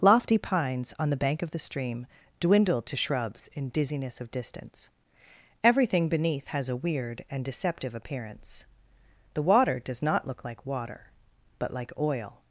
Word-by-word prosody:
Lofty 220 +2 +8
pines 130 - -1
on 155 -1 0
the - - +2
bank 140 +4 0
of 165 - -5
the 165 - -4
stream 125 -5 -1 0.3
'dwindle 185 - +5
to 125 - -4
shrubs 120 -5 0
in 140 -3 -5
dizziness 135 -2 -2
of 125 -1 -10
distance.' 125 -4 -6 0.7
Everything 230 -9 +5
beneath 160 -3 0
has 140 -3 -2
a 125 - -1
weird 125 -5 -3
and 135 -2 -5
deceptive 135 - -1
appearance. 115 -2 -7 0.7
The 150 - 0
water 200 - +6
does 125 0 -5
not 150 +1 +2
look 130 -2 -8
like 115 -3 -10
water, 130 -3 -7 0.5
but - - -3
like 125 -1 -7
oil. 140 -9 -2
135 Hz, 160 wpm, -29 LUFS, 125-165 Hz, 0.7 s, Lofty